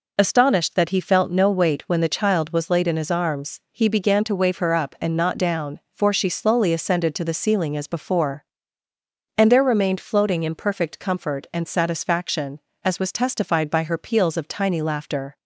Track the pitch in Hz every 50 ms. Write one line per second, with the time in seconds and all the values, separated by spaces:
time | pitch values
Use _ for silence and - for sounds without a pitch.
0 | _ _ _ - 202 - - 240 254 277 233 175 165 - _ 185 170 - 190 185
1 | - - 190 185 170 - 170 185 190 202 202 185 180 165 147 - - - 175 165
2 | 165 160 - - 214 202 190 170 156 160 160 165 160 - 180 180 175 170 160 160
3 | 156 - 175 175 175 165 147 139 143 - - - _ _ _ - 226 214 185 196
4 | 180 202 196 208 208 - 208 180 185 180 180 - 185 165 165 165 147 139 - -
5 | - 165 165 160 170 185 - - 180 175 170 160 151 143 147 - _ _ _ -
6 | 202 202 202 - - 180 - - - 214 233 240 214 170 165 165 - - 180 175
7 | 165 160 147 - 170 165 160 - - 214 214 202 170 147 147 147 147 - - 151
8 | - - 190 175 156 139 139 143 _ _ _ _ _ _ _ _ _ _ _ _
9 | _ _ _ _ _ _ _ - 220 220 240 262 277 262 233 208 196 190 190 185
10 | - - - 208 208 202 185 165 160 160 160 - - 208 190 - 175 151 - _
11 | - 196 185 185 - 160 143 139 - - - 175 170 - - 180 170 170 170 -
12 | - - 170 175 175 - - 165 143 139 139 156 _ _ _ _ _ 185 180 -
13 | 190 - - - 240 262 - - 196 - 170 160 156 151 - 160 160 156 170 160
14 | - - 226 220 190 165 156 175 160 _ - - 196 196 180 160 156 156 151 147
15 | - _ - 139 135 135 - _ _